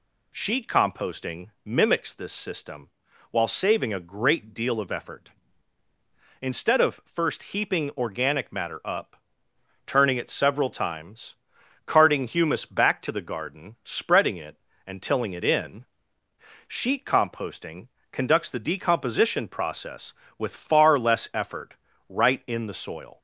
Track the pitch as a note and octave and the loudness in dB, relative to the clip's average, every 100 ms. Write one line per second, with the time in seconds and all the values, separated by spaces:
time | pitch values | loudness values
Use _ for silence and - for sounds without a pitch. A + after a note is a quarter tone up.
0 | _ _ _ - - B3+ - C3 G2+ - | _ _ _ -8 -2 -2 2 2 2 0
1 | F#2+ E2+ F2+ E2 F#2 _ G#2+ B2 A3+ E3 | -6 -6 -8 -8 -12 _ -2 2 4 2
2 | - - F2+ - - F2 - D2 C#2+ _ | -2 -10 -10 -8 -8 -10 -10 -14 -16 _
3 | _ _ _ A#2 A2+ - G3 A3 B2 G2 | _ _ _ 0 0 0 2 2 2 -4
4 | F2 G2+ B2 D#3 A2 G2 A#2+ A2+ F#2+ F2 | -6 0 2 2 -4 -6 -2 -2 -2 -6
5 | - D#2 - _ _ _ _ _ _ _ | -6 -16 -18 _ _ _ _ _ _ _
6 | _ _ _ _ C3 B2+ - B3 D3+ - | _ _ _ _ -6 -2 0 2 2 0
7 | _ - E3 - - G3+ G#3 F3+ C#3+ C#3 | _ -2 -2 -2 -8 -6 -2 -2 -2 -2
8 | A#2+ G2 C3 D3 - G2 E2+ D#2+ G#2 F#2 | -4 0 0 0 -4 -6 -6 -6 -6 -8
9 | - _ _ _ _ _ _ _ - C#3 | -8 _ _ _ _ _ _ _ 0 2
10 | C#3 B2+ - - C#3 C#3 C3 - F#2 D#2+ | 4 2 -4 2 2 2 -2 -2 -4 -4
11 | E2 A2 - - _ _ _ _ - D#3+ | -12 -18 -20 -20 _ _ _ _ 2 6
12 | D#3 D3 B2 E3+ E3 B2 - G2+ B2+ E3+ | 6 4 0 0 2 0 -2 2 2 2
13 | - G#2+ E2+ E2+ D#2 D2 E2+ A#2+ - - | -4 -6 -6 -8 -8 -12 -18 -18 -10 -10
14 | - F3+ D#3+ F#2 D2+ _ _ _ - F#2+ | 4 4 4 -4 -12 _ _ _ -14 -10
15 | - C#3 A2 F2 A2+ C#3+ D2+ G2 - _ | -2 0 0 -2 0 0 -2 -14 -20 _
16 | _ _ _ _ - - _ - A#3+ C#4 | _ _ _ _ -20 -20 _ -4 -2 -4
17 | - B2+ G2 - F#2 - E2 E2+ - _ | 2 2 2 -2 -8 -8 -12 -14 -16 _
18 | _ - C3 E3 - B2 A2 F#3 - E3 | _ -4 2 2 2 -6 -4 -2 0 0
19 | B2+ A#2 A3+ - G#2 - E2 - E2 B1+ | 0 2 2 0 -6 -4 -4 -4 -10 -12
20 | - _ - _ G#2+ - - D3+ D#3 C#3+ | -16 _ -20 _ -6 -6 2 6 6 6
21 | A#2 A2+ - A2 G#2 D#2+ C#2 - _ _ | 4 2 0 -6 -4 -8 -12 -20 _ _
22 | _ G2 A#2+ C3 - A#2 A2 F#2+ - E2 | _ 2 2 2 -4 -4 -4 -6 -8 -10
23 | B1 - | -12 -18